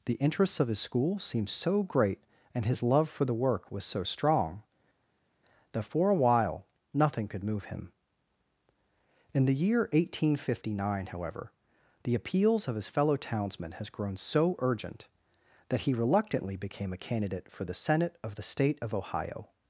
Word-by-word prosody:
The 120 - 0
interests 155 +10 +2
of 150 - +4
his 110 -3 0
school 145 - 0
seemed 115 - -1
so 200 - +1
great, 130 - +2 0.3
and 120 -3 -2
his 125 +1 0
love 145 +6 +5
for 140 - -1
the 125 - 0
work 120 -2 0
was 100 0 -5
so 95 - -2
strong, 100 - +1 1.1
that 115 - -3
for 170 - +2
a - - +6
while 120 - +3 0.3
nothing 140 -8 +2
could 100 -2 -8
move 105 -1 -3
him. - - -10 1.4
In 135 - +4
the 135 +1 +4
year 210 - +2
eighteen 155 -1 +3
fifty 125 -6 -3
nine, 100 -2 -2
however, 85 -3 -8 0.5
the 120 - +1
appeals 205 - +2
of 125 - -2
his 105 -2 -2
fellow 145 0 +3
townsmen 100 -9 -5
has 105 +3 -9
grown 100 -2 -5
so 160 - +2
urgent, 125 -3 -2 0.6
that - - 0
he 140 - +2
reluctantly 115 - +1
became 100 0 -7
a 90 - -9
candidate 100 -6 -4
for 100 - -8
the 90 -1 -7
Senate 165 - +2
of 110 -2 -7
the 105 - -10
State 140 +6 +2
of 115 - -5
Ohio. 100 -3 -5
120 Hz, 170 wpm, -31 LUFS, 100-150 Hz, 1.4 s, a